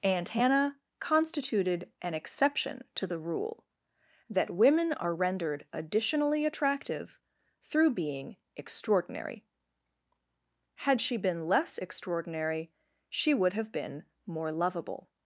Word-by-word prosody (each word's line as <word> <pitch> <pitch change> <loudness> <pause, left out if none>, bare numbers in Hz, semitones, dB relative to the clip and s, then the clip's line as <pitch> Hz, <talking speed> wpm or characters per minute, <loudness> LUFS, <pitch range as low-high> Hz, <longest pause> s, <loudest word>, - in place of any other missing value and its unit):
Aunt 185 -2 +2
Hannah 275 +4 +3 0.2
constituted 270 - +1
an 175 -2 -3
exception 270 - 0
to - - -1
the 170 -2 -4
rule 420 - -5 0.6
that 205 -5 0
women 310 - +5
are 170 - -2
rendered 170 -4 -1
additionally 290 - +1
attractive 280 -2 -1 0.4
through 315 +1 +4
being 150 - -5 0.2
extraordinary. - - -1 1.4
Had 270 -4 +5
she 245 -4 +2
been 175 -5 -1
less 270 - +3
extraordinary 160 -3 -3 0.4
she 305 - +3
would 185 -9 +3
have 220 +1 -3
been 145 -7 -6 0.2
more 160 -4 -4
lovable. 170 +1 -3
190 Hz, 110 wpm, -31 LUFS, 170-280 Hz, 1.4 s, women